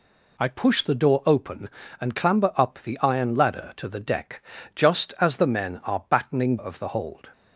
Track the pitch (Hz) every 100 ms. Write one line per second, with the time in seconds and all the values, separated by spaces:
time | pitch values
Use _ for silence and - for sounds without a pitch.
0 | _ _ _ _ 127 - 262 - - 127
1 | 147 139 - 147 - 87 104 - - -
2 | 123 - 175 214 196 - 127 - - 127
3 | 135 131 120 123 135 - - - 104 107
4 | 107 120 - - - - - - 151 175
5 | - - 175 - 156 110 95 90 - 98
6 | - 123 - 131 127 117 101 - 98 113
7 | 80 - - _ _